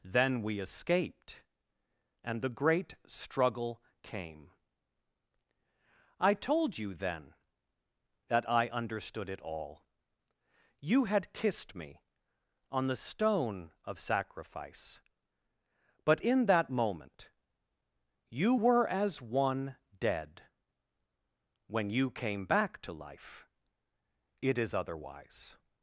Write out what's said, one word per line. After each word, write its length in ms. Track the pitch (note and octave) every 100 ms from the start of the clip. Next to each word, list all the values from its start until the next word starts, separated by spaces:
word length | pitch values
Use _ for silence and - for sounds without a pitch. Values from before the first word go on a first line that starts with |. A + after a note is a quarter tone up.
Then 380 | F#2 B2 C3 B2+
we 180 | G#2+ G2+
escaped 840 | F#2+ - - F3+ D#3 - - - _ _ _ _ _ _ _ _
and 180 | A#2+ A2+
the 80 | C3
great 460 | A#2 D3 E3 - -
struggle 760 | - - - - B2+ A#2+ A#2+ A#2 _ _
came. 480 | - G#2+ E2+ D2+ D2 _ _ _ _ _ _ _ _ _ _ _ _ _ _ _ _ _
I 140 | F#3+
told 420 | G3+ - D#4+ D#4 C#3
you 160 | G#2
then 400 | E2+ F#2+ D#2+ C#2 _ _ _ _ _ _ _ _ _ _
that 200 | A#2+ A#2+
I 200 | A#2 A#2
understood 600 | A#2+ A2+ A2 - A#2 F#2+
it 120 | F#2+
all. 440 | D#2+ D#2+ D2 D2 _ _ _ _ _ _ _ _ _ _
You 260 | C#3+ B3+
had 280 | G#3+ G#3 -
kissed 400 | - G#3+ - -
me 280 | F#2 D2 - _ _ _ _ _ _ _
on 180 | C3 C3
the 80 |
stone 760 | B2+ - - G#3+ G3+ A#2+ F#2+ E2 _
of 140 | - G2+
sacrifice, 1000 | - G#2+ F#2+ - D#2+ D2+ C#2+ - - - _ _ _ _ _ _ _ _ _ _
but 160 | - D#3
in 240 | A3 C4
that 240 | G#3 F3 D#3+
moment 600 | B2 A2+ E2+ C2+ - - _ _ _ _ _ _ _ _ _ _
you 260 | A#2+ G3+
were 340 | B3+ A3+ A#3+ A3+
as 360 | F#3+ G3+ -
one 540 | A#2 B2+ C3+ C3 C3+ - _ -
dead; 460 | A#2 E2+ D#2 - - _ _ _ _ _ _ _ _ _ _ _ _
when 220 | A2 G2+
you 220 | A#2 C3
came 340 | - A#2 G2+
back 360 | F#2 G#3 G#3 -
to 100 | -
life, 540 | D#2+ D2 C#2+ - - - _ _ _ _ _ _ _ _ _
it 180 | C3 A#2+
is 160 | A2+
otherwise. 840 | G2+ F2+ E2 C#2 C#2+ - - - - _ _